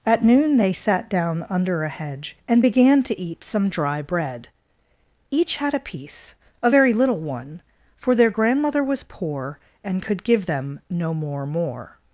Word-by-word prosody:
At 230 +1 +3
noon 275 +5 +6
they 195 -5 +3
sat 200 +4 -1
down 170 -3 -1
under 180 -3 -1
a 155 - -2
hedge, 145 0 -9
and 235 0 +5
began 255 +2 +6
to 230 -6 -3
eat 170 -2 -8
some 205 -2 -1
dry 150 -5 -2
bread. 145 -6 -5 0.8
Each 325 +4 +1
had 285 0 -2
a 285 - 0
piece, - - -9 0.3
a 240 - +5
very 270 -1 +6
little 245 -4 +2
one, 145 +3 -9 0.3
for 255 - +1
their 235 -2 +5
grandmother 280 +7 +1
was 275 -1 -3
poor, 145 -5 -7 0.3
and 185 -1 -3
could 205 -4 -4
give 230 -5 +2
them 140 -3 -4
no 170 -3 -3
more 145 -3 -5
more. 145 -6 -5
185 Hz, 175 wpm, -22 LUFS, 155-245 Hz, 0.8 s, noon